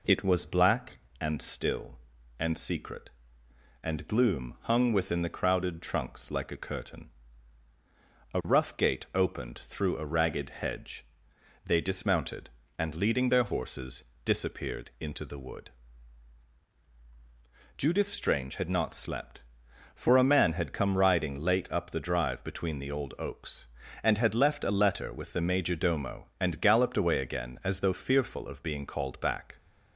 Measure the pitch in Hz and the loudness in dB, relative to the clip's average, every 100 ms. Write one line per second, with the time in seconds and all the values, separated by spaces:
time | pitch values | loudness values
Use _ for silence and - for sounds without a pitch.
0 | - 92 95 90 - 90 92 123 - - | 4 2 4 2 2 6 6 4 -2 -20
1 | _ - 78 76 - - 78 62 55 - | _ -6 -4 -2 -4 -2 -2 -2 -6 -16
2 | - - - - 82 80 - 82 - 52 | -20 -20 -20 -4 -2 0 -2 -2 -4 -14
3 | - _ - - _ - _ _ 80 78 | -14 _ -20 -20 _ -20 _ _ -4 -4
4 | 71 107 120 73 62 - - 120 123 104 | 0 4 4 2 -4 -10 0 2 4 2
5 | - 87 85 - 92 92 90 82 - 82 | 2 0 -2 0 2 2 0 -4 -4 -4
6 | 64 - - 71 69 73 - 69 - - | -4 -8 -4 -4 -4 -10 -6 -8 -8 -14
7 | - - - - - - _ _ _ _ | -16 -20 -20 -20 -20 -20 _ _ _ _
8 | _ _ _ 92 87 135 151 - 85 67 | _ _ _ -4 2 2 2 0 0 0
9 | - 95 92 - 60 - - - 98 82 | -4 0 0 0 -10 -12 -14 -2 -2 0
10 | 76 80 82 73 71 - 71 55 - - | -2 2 2 0 -6 -6 -6 -6 -10 -16
11 | - _ _ _ _ _ - 85 90 92 | -16 _ _ _ _ _ 2 2 2 0
12 | 104 87 73 50 - - _ - 82 80 | 2 0 0 -10 -12 -20 _ -4 -4 0
13 | 104 113 127 127 117 71 62 - 65 - | 0 2 2 2 2 -2 -4 -8 -8 -10
14 | - _ - 104 82 - 69 60 60 _ | -14 _ 0 0 0 -4 -6 -6 -10 _
15 | 76 71 69 71 64 50 - - - - | -8 -6 -8 -8 -10 -12 -14 -20 -20 -20
16 | - - - - _ _ _ _ _ - | -20 -20 -20 -20 _ _ _ _ _ -20
17 | - - - - _ _ - - 143 175 | -20 -20 -20 -20 _ _ -20 -2 2 2
18 | 202 - - 73 65 - 87 90 76 - | 0 0 2 0 0 -4 0 0 0 -4
19 | - 67 - - - - - - - - | -4 -6 -8 -18 -20 -20 -20 -20 -20 -4
20 | - 131 131 143 92 80 80 - 98 95 | 4 6 6 4 4 2 -4 0 0 4
21 | 95 87 73 69 85 92 - 87 - 82 | 4 4 0 -2 0 0 0 -4 -2 -6
22 | 80 87 71 62 - - 85 71 69 73 | 0 0 0 -2 -8 -6 -4 -4 -4 -4
23 | 69 - 78 - - - - - - - | -6 -6 -8 -6 -10 -12 -16 -20 -18 -2
24 | 113 107 117 110 143 147 92 98 101 - | 0 4 2 4 2 2 0 4 2 2
25 | 57 62 76 87 85 92 90 82 90 80 | -8 -6 -4 0 2 0 0 0 2 0
26 | 65 53 - _ 92 78 101 113 123 113 | -2 -8 -14 _ -2 2 4 6 4 2
27 | 85 73 67 65 60 62 95 98 98 90 | 2 2 0 -4 -6 -4 -4 0 0 0
28 | - 135 123 - 53 69 80 73 71 - | 2 2 2 -6 -8 -6 -4 -4 -4 -4
29 | 67 - 76 55 - - _ _ _ | -4 -2 -2 -4 -10 -20 _ _ _